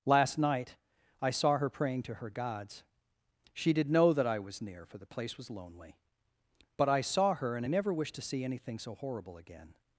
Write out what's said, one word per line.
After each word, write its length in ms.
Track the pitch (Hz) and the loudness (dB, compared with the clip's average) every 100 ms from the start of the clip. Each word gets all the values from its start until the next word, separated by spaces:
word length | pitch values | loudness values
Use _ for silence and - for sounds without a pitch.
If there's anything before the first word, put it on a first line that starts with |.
Last 320 | - 139 135 - | 6 6 6 2
night 400 | 147 131 127 - _ _ _ _ | 0 0 -4 -16 _ _ _ _
I 100 | 131 | -2
saw 280 | 127 151 143 | 2 2 4
her 140 | 139 | 0
praying 340 | - 139 131 | 0 -2 -2
to 120 | 117 117 | -6 -8
her 140 | 113 | -8
gods; 540 | 107 123 104 98 - _ _ _ _ _ _ _ | -6 -6 -6 -10 -16 _ _ _ _ _ _ _
she 200 | - 170 | 0 2
did 160 | 156 143 | 2 4
know 240 | 165 170 | 6 6
that 140 | 147 120 | 6 2
I 120 | 110 | 0
was 220 | 98 - | -4 -10
near, 240 | 107 87 - | -10 -10 -14
for 120 | 104 | -16
the 80 | 98 | -10
place 320 | - 117 - | -8 -8 -8
was 120 | 127 | -10
lonely, 480 | 104 90 85 80 - _ _ _ _ _ _ _ - | -10 -12 -14 -18 -20 _ _ _ _ _ _ _ 0
but 100 | 139 | 2
I 140 | 139 | 2
saw 320 | 123 - 196 | 2 2 2
her 220 | 170 127 120 | 2 -2 -2
and 100 | |
I 40 | 123 | 0
never 260 | 180 202 | 0 0
wish 180 | 165 147 | -2 -4
to 80 | - | -6
see 220 | - 135 | -6 -4
anything 360 | 127 123 - 110 | -4 -6 -8 -8
so 160 | 123 | -10
horrible 420 | 101 135 113 92 85 | -8 -6 -8 -10 -16
again. 380 | 85 82 80 - _ | -16 -18 -18 -20 _